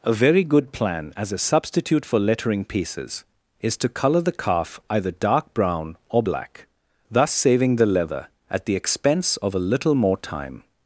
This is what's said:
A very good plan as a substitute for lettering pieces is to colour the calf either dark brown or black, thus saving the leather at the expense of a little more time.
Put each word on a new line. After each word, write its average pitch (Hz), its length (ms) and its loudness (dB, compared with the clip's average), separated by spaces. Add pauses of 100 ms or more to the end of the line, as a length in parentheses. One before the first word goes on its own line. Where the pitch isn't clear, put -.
A 117 100 0
very 147 300 4
good 147 280 2
plan 82 460 -4
as 101 160 -6
a 92 60 -6
substitute - 640 0
for 110 160 2
lettering 104 420 0
pieces - 640 -8 (340)
is 110 200 -4
to 123 100 -2
colour 156 320 2
the 170 180 -4
calf 85 400 -2 (100)
either 95 220 0
dark 113 420 0
brown 82 440 -2 (120)
or 117 140 2
black, 87 460 -6 (440)
thus 123 220 2
saving 127 440 2
the 113 100 6
leather 82 420 -2 (220)
at 95 160 -4
the 98 100 0
expense - 600 -2
of 98 160 -4
a 92 120 -2
little 135 280 0
more 98 240 2
time. 67 480 -12 (180)